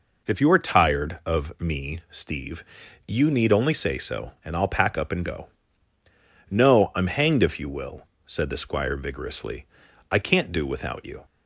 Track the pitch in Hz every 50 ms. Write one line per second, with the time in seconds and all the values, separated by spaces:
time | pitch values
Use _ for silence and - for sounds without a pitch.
0 | _ _ _ _ _ - 104 - 139 151 185 180 - - - 92 85 78 71 71
1 | 73 - - - _ - 82 78 71 78 - _ 87 82 78 69 69 71 78 82
2 | _ _ - - - - - 69 65 - - - - - - - - - - _
3 | _ - 95 120 143 160 147 123 113 110 104 101 127 156 151 - - 80 67 62
4 | - - 55 52 55 - - _ _ 78 82 85 98 95 - - 95 - - 80
5 | 73 - - 87 87 78 - - - - _ _ _ _ _ _ _ _ _ _
6 | _ _ _ _ _ _ _ _ _ _ 95 107 127 139 131 110 98 - - 92
7 | 92 90 - - 147 160 160 123 90 76 - - 76 71 69 69 65 65 - -
8 | - _ _ _ _ - - - 78 69 69 - - - - 71 69 65 69 71
9 | 69 71 67 67 64 - - - - 52 58 - - _ _ _ - _ _ _
10 | - _ - - - - 180 185 - 87 85 - 71 67 67 - - 62 64 -
11 | - - - - - _ _ _ _